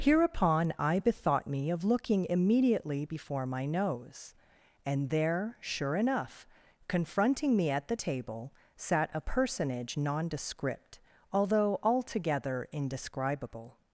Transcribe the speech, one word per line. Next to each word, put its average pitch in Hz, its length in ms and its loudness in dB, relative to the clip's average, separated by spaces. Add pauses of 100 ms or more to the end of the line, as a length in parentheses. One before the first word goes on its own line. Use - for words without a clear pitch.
Hereupon 196 760 4
I 151 180 2
bethought 180 500 2
me 139 240 -2
of 170 140 -2
looking 208 460 2
immediately 180 720 2
before 147 460 -6
my 131 180 -4
nose, 151 680 -4 (500)
and 139 240 -2
there, 165 500 0
sure - 360 -4
enough, 220 500 -2 (420)
confronting 226 720 2
me 165 140 2
at 143 160 -2
the 233 80 -2
table 127 600 -6 (220)
sat 160 380 0
a 156 80 -4
personage 135 760 -2
nondescript, 143 1000 -4 (320)
although 202 500 2
altogether 160 920 -2
indescribable. 135 1040 -6 (160)